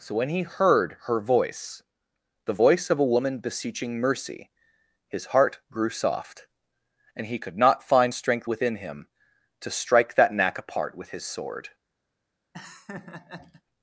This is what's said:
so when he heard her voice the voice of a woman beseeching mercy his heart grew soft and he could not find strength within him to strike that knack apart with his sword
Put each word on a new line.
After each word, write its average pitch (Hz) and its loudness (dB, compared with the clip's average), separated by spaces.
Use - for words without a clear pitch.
so - -10
when 123 0
he 180 -4
heard 143 2
her 113 0
voice - 0
the 104 -4
voice 139 4
of 151 0
a 139 2
woman 127 0
beseeching 117 -8
mercy 123 -4
his - -8
heart - 2
grew 110 -2
soft - -6
and 110 -8
he 113 -6
could 87 -10
not 127 4
find 123 4
strength 120 -4
within 117 -2
him 73 -12
to - -10
strike - 2
that 113 4
knack 95 0
apart - -8
with 90 -14
his 85 -12
sword 60 -10